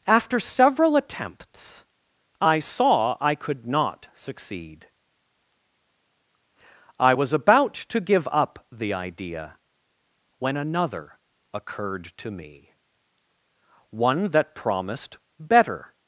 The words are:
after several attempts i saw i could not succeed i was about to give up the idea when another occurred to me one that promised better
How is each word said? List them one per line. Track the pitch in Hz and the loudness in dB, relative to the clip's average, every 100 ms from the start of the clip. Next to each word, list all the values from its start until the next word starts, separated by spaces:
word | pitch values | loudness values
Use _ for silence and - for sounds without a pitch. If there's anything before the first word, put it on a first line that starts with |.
| - | 4
after | 226 - 247 | 2 2 -4
several | - - 262 269 320 | -4 4 4 6 2
attempts | 294 - - 101 - - - - - _ _ _ _ _ _ | 2 0 -12 -12 -12 -20 -20 -20 -20 _ _ _ _ _ _
i | 160 156 | 2 2
saw | - - 269 156 113 - | -2 0 2 4 2 0
i | 147 | -2
could | 151 - 139 117 | -2 -6 -6 -2
not | 143 123 76 - | 0 0 -4 -20
succeed | - - - - 95 80 76 - _ _ _ _ _ _ _ _ _ _ _ _ _ _ _ _ _ - _ _ - | -16 -14 -14 -12 -12 -12 -18 -20 _ _ _ _ _ _ _ _ _ _ _ _ _ _ _ _ _ -20 _ _ 2
i | 127 | 2
was | 131 139 | 4 0
about | 147 - 247 269 | 2 6 4 4
to | - - 226 | -6 -6 -6
give | 175 190 143 | 2 0 2
up | 151 135 - _ | 0 0 -6 _
the | 113 107 | -8 -6
idea | 95 90 85 92 82 78 - _ _ _ _ _ _ _ _ | -4 -6 -10 -10 -10 -12 -18 _ _ _ _ _ _ _ _
when | 131 | -6
another | 139 151 170 165 87 73 _ _ _ _ | -4 -4 -4 -4 -6 -14 _ _ _ _
occurred | 104 - - 101 95 90 - | -12 -12 -10 -8 -8 -12 -14
to | 117 | -12
me | 95 76 71 71 _ _ _ _ _ _ _ _ _ _ _ _ | -12 -14 -20 _ _ _ _ _ _ _ _ _ _ _ _ _
one | 110 120 143 202 | -2 0 0 0
that | 156 - | 0 -2
promised | - 113 95 92 120 - - _ _ | -4 -2 -2 -4 -8 -12 -20 _ _
better | 156 233 208 90 - _ | 2 4 4 -4 -12 _